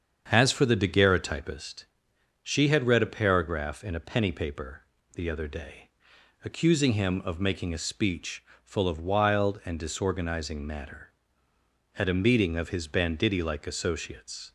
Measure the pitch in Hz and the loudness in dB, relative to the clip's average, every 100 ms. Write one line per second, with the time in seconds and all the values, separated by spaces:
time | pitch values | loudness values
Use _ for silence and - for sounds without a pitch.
0 | _ _ - 110 131 - 127 110 95 95 | _ _ 2 4 4 2 2 2 2 6
1 | 98 90 - 71 71 73 - - - _ | 6 6 0 -8 -8 -12 -14 -16 -20 _
2 | _ _ _ _ - - 143 151 123 117 | _ _ _ _ -4 0 4 4 6 4
3 | 107 - 104 92 80 78 73 71 107 80 | 4 2 4 4 2 -4 -4 -8 -8 -8
4 | - 123 101 80 78 71 67 73 _ _ | -4 -2 -2 -2 -6 -6 -12 -14 _ _
5 | _ - 85 78 76 67 71 - - _ | _ -8 -6 -6 -8 -10 -14 -18 -20 _
6 | _ _ _ _ 104 - 160 160 139 107 | _ _ _ _ -14 0 2 4 4 2
7 | 95 92 95 85 98 92 90 80 - - | 0 0 -2 -2 -2 0 -4 -4 -6 -2
8 | 104 82 - - _ - _ 107 90 80 | -2 -2 -8 -12 _ -20 _ 0 0 -2
9 | 85 101 104 104 101 98 - 80 80 - | 0 2 4 4 0 -2 -8 -6 -6 -2
10 | 95 90 85 82 78 76 73 76 71 - | -2 -2 -4 -4 -6 -8 -8 -10 -12 -16
11 | - _ _ _ _ _ _ _ _ - | -20 _ _ _ _ _ _ _ _ -4
12 | 92 92 107 123 92 82 82 92 78 98 | 0 2 4 4 2 0 -4 -6 -2 0
13 | 85 78 110 95 80 76 - - 90 80 | 0 0 0 0 -2 -4 -8 -4 -4 -4
14 | - - - - - | -8 -14 -16 -16 -16